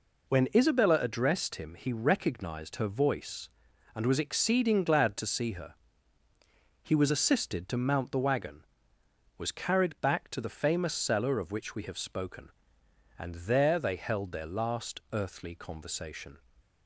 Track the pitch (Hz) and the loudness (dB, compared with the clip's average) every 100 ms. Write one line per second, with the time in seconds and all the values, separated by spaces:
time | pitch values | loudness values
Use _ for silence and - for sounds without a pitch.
0 | _ _ _ 131 131 226 285 254 202 156 | _ _ _ 2 6 6 6 4 6 4
1 | 123 117 131 180 - - 76 - 127 113 | 2 0 2 2 -4 -6 -10 -6 -4 0
2 | 120 190 160 123 87 80 78 - 107 107 | 2 2 0 -2 -6 -6 -8 -4 -4 0
3 | 143 85 - - - _ _ _ _ 113 | 0 0 -6 -14 -14 _ _ _ _ -2
4 | 117 135 147 - - 247 226 208 165 151 | 2 2 0 -2 2 2 4 2 4 4
5 | 117 - 110 - 120 87 76 - _ _ | 4 0 -6 -4 -4 -4 -12 -16 _ _
6 | _ _ _ _ _ _ _ _ - 151 | _ _ _ _ _ _ _ _ 0 4
7 | 143 143 - 269 - 87 90 120 127 143 | 4 4 2 2 2 -6 -2 -2 2 0
8 | 127 135 139 131 78 73 _ _ _ _ | 0 0 0 0 -4 -14 _ _ _ _
9 | _ _ _ - 85 - - 190 180 - | _ _ _ -8 -8 -6 0 2 2 0
10 | 135 156 - - 107 - 147 175 170 - | 0 0 -4 -6 -6 -2 0 2 -2 -2
11 | - 107 123 123 82 104 - 110 95 - | 0 2 2 -2 -2 -6 -6 -8 -8 -8
12 | - 98 92 - - _ _ _ _ _ | -8 -6 -6 -10 -18 _ _ _ _ _
13 | _ - 87 85 87 127 147 170 120 92 | _ -12 -10 -8 0 4 4 2 -2 -4
14 | - 107 98 85 80 98 117 117 - - | -2 -4 -2 -6 -6 -4 -2 -2 -6 -12
15 | _ 113 95 - 87 82 - 80 78 - | _ -4 -4 -6 -12 -10 -10 -10 -8 -8
16 | 80 - 73 69 _ _ _ _ | -8 -10 -14 -18 _ _ _ _